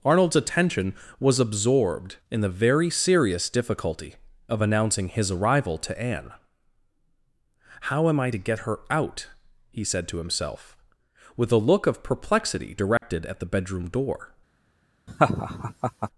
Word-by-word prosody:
Arnold's 165 +3 +5
attention 155 - +2 0.2
was 135 -1 +4
absorbed 110 -3 +1
in 115 - -1
the 100 - +1
very 125 - +3
serious 160 - +3
difficulty 120 -1 -3 0.3
of 115 -2 -2
announcing 105 -3 +2
his 105 -2 -1
arrival 105 - +2
to 80 - -7
Anne. 120 +1 -5 1.5
"How 155 +3 +2
am 150 -3 +3
I 125 -1 0
to 110 -4 -3
get 110 +4 -3
her - - -5
out?" - - -2 0.4
he 110 - -7
said 90 -4 -1
to 85 - -5
himself, 85 +1 -5 0.6
with 120 0 0
a 110 -1 +5
look 195 +4 +5
of - - +1
perplexity 215 +1 -1
directed 100 -4 0
at 95 0 -10
the - - -6
bedroom 90 -1 -4
door. 130 +8 -4
110 Hz, 135 wpm, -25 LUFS, 95-135 Hz, 1.5 s, Arnold's